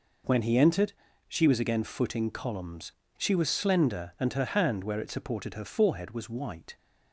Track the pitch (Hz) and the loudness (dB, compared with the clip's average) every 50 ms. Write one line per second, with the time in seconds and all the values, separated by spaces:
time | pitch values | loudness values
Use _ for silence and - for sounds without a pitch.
0 | _ _ _ _ _ - 127 123 107 113 113 123 143 165 170 - 208 - _ _ | _ _ _ _ _ 0 0 0 2 2 4 6 6 6 6 4 0 0 _ _
1 | _ _ _ _ _ _ - - 165 147 127 113 117 113 113 113 110 - - - | _ _ _ _ _ _ 0 4 4 4 6 4 2 0 0 -2 -2 -4 -2 -4
2 | 127 - - 120 110 107 - - - 131 110 95 90 87 85 82 - - _ _ | -4 -2 0 -2 -4 -4 -4 -4 -6 -4 -4 -4 -6 -8 -10 -12 -14 -16 _ _
3 | _ _ _ _ - - 196 175 160 - - - - 202 190 180 160 123 107 87 | _ _ _ _ 0 0 2 2 2 0 -2 0 0 2 4 4 4 2 2 -4
4 | 87 87 - _ 131 123 - 139 131 - - 208 185 143 110 95 95 104 104 107 | -8 -10 -6 _ -2 -2 0 0 -2 0 0 2 2 2 0 -2 -4 -4 -4 -4
5 | 110 - - - - - 120 101 - 107 - 104 107 - - - 214 190 117 90 | -4 -4 -6 -8 -4 -4 -6 -4 -6 -8 -8 -8 -10 -6 0 2 2 2 2 -2
6 | 87 - 107 117 107 107 113 123 143 120 85 80 - - - _ _ _ _ _ | -8 -8 -8 -10 -8 -6 -8 -6 -6 -6 -8 -10 -14 -18 -20 _ _ _ _ _
7 | _ _ | _ _